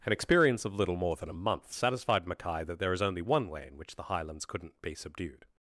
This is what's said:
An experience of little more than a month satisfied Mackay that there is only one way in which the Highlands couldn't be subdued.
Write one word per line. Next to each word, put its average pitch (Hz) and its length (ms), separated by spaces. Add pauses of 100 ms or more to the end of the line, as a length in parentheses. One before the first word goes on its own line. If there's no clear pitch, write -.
An - 80
experience 147 540
of 98 80
little 95 220
more 87 200
than - 140
a - 40
month 92 380
satisfied 120 540
Mackay 85 380
that 82 160
there 92 140
is 92 100
only 92 180
one 117 280
way 76 180
in 69 100
which - 180
the - 80
Highlands 78 420
couldn't - 360
be 78 140
subdued. - 500 (200)